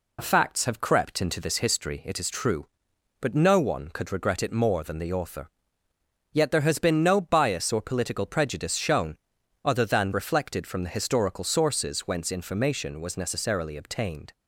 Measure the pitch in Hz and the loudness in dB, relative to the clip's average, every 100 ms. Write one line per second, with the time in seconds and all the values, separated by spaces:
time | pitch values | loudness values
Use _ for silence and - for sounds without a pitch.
0 | _ - - 185 - - - 113 - 139 | _ -12 2 2 4 0 -2 -4 2 2
1 | 76 - 90 - 82 - 117 - 73 73 | 2 -2 -2 -2 -4 -2 0 0 -4 -8
2 | - - 87 - 127 78 - _ _ _ | -8 -6 -6 -2 0 0 -4 _ _ _
3 | _ _ 127 147 175 196 123 69 73 - | _ _ -2 4 6 6 4 -2 -6 -8
4 | 85 95 107 90 104 113 117 87 78 80 | -4 0 0 0 -2 2 2 2 -2 -6
5 | 85 90 82 71 69 _ _ _ _ _ | -2 -4 -4 -10 -14 _ _ _ _ _
6 | _ _ _ 147 151 160 147 151 170 156 | _ _ _ 0 2 4 2 2 4 4
7 | 170 202 175 160 131 87 - 110 - 123 | 4 4 4 4 4 0 0 -2 0 -2
8 | 113 113 101 - 143 85 82 - - 143 | 0 -2 -2 0 0 -2 -4 -4 2 2
9 | 80 76 _ _ _ _ 147 123 110 117 | 2 -6 _ _ _ _ 0 2 2 2
10 | 98 98 - 156 - 95 - 95 87 113 | 2 -2 0 -2 0 -6 -4 -6 -4 -4
11 | - 127 98 - 92 - 156 - 73 - | 0 2 2 -2 -2 2 2 0 -4 -6
12 | - 90 82 92 - 95 139 135 71 73 | -4 -4 -2 -6 -4 0 0 -2 -6 -6
13 | 87 - 90 - - 98 80 73 - - | -6 -4 -4 -4 -2 -2 -2 -8 -8 -6
14 | 104 76 - _ | -4 -6 -14 _